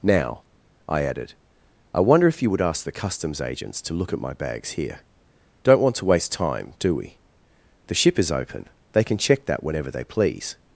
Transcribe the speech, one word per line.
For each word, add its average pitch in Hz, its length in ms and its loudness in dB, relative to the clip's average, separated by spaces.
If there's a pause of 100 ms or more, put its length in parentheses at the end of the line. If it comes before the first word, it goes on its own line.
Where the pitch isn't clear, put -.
"Now," 73 440 0 (420)
I 76 160 0
added, 64 320 -6 (580)
"I - 60 0
wonder 147 280 6
if 160 140 0
you 120 80 2
would 95 120 0
ask 85 220 -2
the - 80 -8
customs 78 480 -6
agents 64 440 -8
to - 100 -8
look 87 180 -4
at - 160 -4
my 67 60 -8
bags 60 380 -8
here. 69 300 -8 (640)
Don't 131 180 8
want 123 160 2
to - 80 -6
waste 90 260 4
time, 62 480 -4
do 90 160 2
we? - 240 -8 (640)
The 87 100 -6
ship - 220 4
is 82 140 2
open, 65 360 -6 (260)
they 110 100 6
can 107 160 0
check - 260 2
that - 180 -4
whenever 76 280 -4
they 62 120 -8
please." - 540 -2 (180)